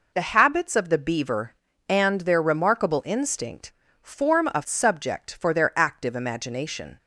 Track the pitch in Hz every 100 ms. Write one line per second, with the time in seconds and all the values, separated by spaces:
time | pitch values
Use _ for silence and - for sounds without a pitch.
0 | _ 180 170 220 277 320 349 226 175 160
1 | 139 165 135 107 113 _ _ _ - 196
2 | 196 196 180 170 160 156 185 233 180 151
3 | 143 220 277 - 117 95 - _ _ _
4 | - - 285 330 320 147 - - 233 180
5 | 127 101 - - 175 160 156 - 156 -
6 | 127 123 123 117 127 123 151 - 76 62